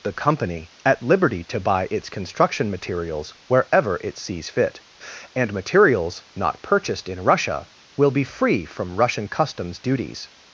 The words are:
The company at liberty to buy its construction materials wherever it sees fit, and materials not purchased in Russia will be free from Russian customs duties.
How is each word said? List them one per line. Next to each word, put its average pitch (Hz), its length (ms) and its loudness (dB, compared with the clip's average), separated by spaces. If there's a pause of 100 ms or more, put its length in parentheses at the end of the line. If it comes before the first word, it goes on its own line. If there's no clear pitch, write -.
The 101 100 -4
company 92 580 -2 (120)
at 135 200 4
liberty 127 400 2
to - 160 -6
buy 95 320 2
its - 180 -4
construction 110 640 0
materials 85 640 -6 (120)
wherever 127 540 4
it - 140 -6
sees 85 320 -8
fit, - 320 -2 (560)
and 120 160 0
materials 101 720 2 (100)
not 92 280 -2
purchased - 480 -2
in 90 100 -8
Russia 101 500 0 (280)
will 139 140 4
be 135 120 0
free 151 400 0
from 90 320 -8
Russian 107 320 0
customs 90 500 -4
duties. - 520 -4 (240)